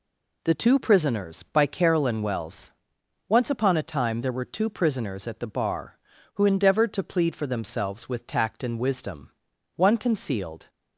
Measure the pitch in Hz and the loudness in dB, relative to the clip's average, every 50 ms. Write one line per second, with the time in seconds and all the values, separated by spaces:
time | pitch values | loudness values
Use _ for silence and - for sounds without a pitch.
0 | _ _ _ _ _ _ _ _ _ 165 160 - - 233 262 269 - - 214 185 | _ _ _ _ _ _ _ _ _ 0 0 2 4 4 4 4 4 4 4 4
1 | 151 143 120 107 92 82 85 - - _ _ 151 147 143 - - 180 165 165 156 | 4 2 0 -2 -4 -8 -12 -18 -20 _ _ 2 2 2 2 2 2 4 4 4
2 | 143 127 113 110 104 104 98 87 80 80 - - - - _ _ _ _ _ _ | 2 0 0 0 -2 -2 -2 -2 -4 -6 -10 -16 -20 -20 _ _ _ _ _ _
3 | _ _ _ _ _ _ 202 240 240 - 277 - 220 196 175 160 147 - - 151 | _ _ _ _ _ _ 2 2 2 0 -2 0 2 2 2 2 0 -2 -2 -2
4 | 127 117 110 117 123 131 120 127 123 _ - - 214 220 _ - 180 156 127 131 | 0 0 0 -2 -2 -2 -2 -4 -6 _ -4 -4 -4 -4 _ 0 0 0 2 0
5 | 117 101 95 98 - 117 104 _ 123 110 _ 131 113 104 90 80 69 - _ _ | -4 -4 -6 -6 -8 -8 -6 _ -8 -6 _ -2 -2 -2 -2 -4 -6 -12 _ _
6 | _ _ _ - _ _ _ - 202 202 196 190 202 190 190 214 226 220 - - | _ _ _ -20 _ _ _ 0 2 2 2 4 4 4 4 4 0 0 0 -6
7 | 180 - - 180 170 170 - - 151 127 127 117 110 - - 120 104 98 98 - | -6 -2 -2 0 0 0 0 -4 -4 -2 -2 -4 -4 -4 -4 -2 -2 -2 -4 -8
8 | - - 123 117 _ - - 127 113 110 _ _ - 120 117 113 120 135 131 - | -6 -6 -6 -6 _ -4 0 0 0 0 _ _ -6 -4 -4 -2 -2 -2 -2 -2
9 | - 104 82 73 73 - _ _ _ _ _ _ _ _ _ - 180 196 226 220 | -6 -8 -8 -8 -14 -20 _ _ _ _ _ _ _ _ _ 2 2 2 2 2
10 | - 247 226 - - - 135 104 92 82 80 80 - _ _ _ _ _ _ | 0 -2 -2 -2 -2 -4 -2 -2 -2 -6 -8 -12 -18 _ _ _ _ _ _